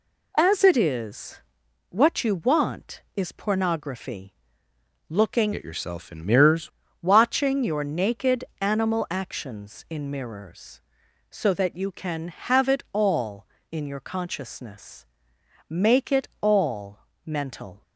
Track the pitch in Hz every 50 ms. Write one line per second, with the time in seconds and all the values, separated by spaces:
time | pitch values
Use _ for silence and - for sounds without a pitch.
0 | _ _ _ _ _ _ - - 339 370 415 - - 392 294 262 196 156 131 120
1 | 113 104 101 - - - - - _ _ _ _ _ _ _ _ _ _ - 185
2 | 262 330 _ - - 226 196 170 160 233 302 330 240 143 113 76 - - - -
3 | _ _ _ - 185 - - - - 214 196 190 190 175 170 156 - 147 127 -
4 | - - 117 95 95 95 _ _ _ _ _ _ _ _ _ _ _ _ _ _
5 | _ _ 156 185 220 - - 240 214 208 202 - - 78 82 - - 87 87 82
6 | - - 82 80 80 95 113 131 147 156 160 165 - - _ _ _ _ _ _
7 | - 175 196 214 233 - - - 294 269 269 277 262 185 156 147 147 143 151 170
8 | 185 214 240 _ - 254 254 240 - _ _ _ 196 202 214 220 226 220 220 226
9 | - - 175 185 190 _ - - - 139 113 104 101 104 - - - _ 160 151
10 | 143 139 143 139 131 117 110 101 101 87 - - - - - _ _ _ _ _
11 | _ _ _ _ _ _ - - - 208 180 - 190 175 - 180 190 196 - -
12 | - 185 165 160 160 175 - - - - 254 262 262 262 269 262 - _ - 214
13 | 214 202 170 139 117 107 101 98 _ _ _ _ _ _ - 160 147 143 139 139
14 | _ - - 185 180 175 - - 127 - - - 131 110 101 - - - - -
15 | _ _ _ _ _ _ _ _ _ _ _ _ _ _ 160 175 196 220 247 269
16 | - - 277 269 - - _ _ - 214 214 202 170 139 117 104 101 101 101 _
17 | _ _ _ _ _ 160 156 147 143 135 - - 123 95 95 101 _ _ _